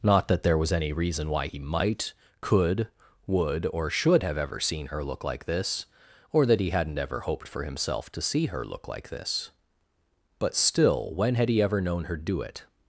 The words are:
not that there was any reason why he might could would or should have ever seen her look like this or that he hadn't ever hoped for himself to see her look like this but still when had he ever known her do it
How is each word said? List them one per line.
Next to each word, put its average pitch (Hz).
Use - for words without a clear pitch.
not 101
that 90
there 82
was 80
any 80
reason 80
why 73
he 71
might 82
could 98
would 85
or 80
should 165
have 76
ever 71
seen 78
her 76
look 67
like 65
this 87
or 151
that 113
he 90
hadn't 78
ever 67
hoped -
for 71
himself 67
to 82
see 156
her 67
look 50
like -
this -
but -
still 73
when 113
had 120
he 110
ever 101
known 87
her 82
do 78
it -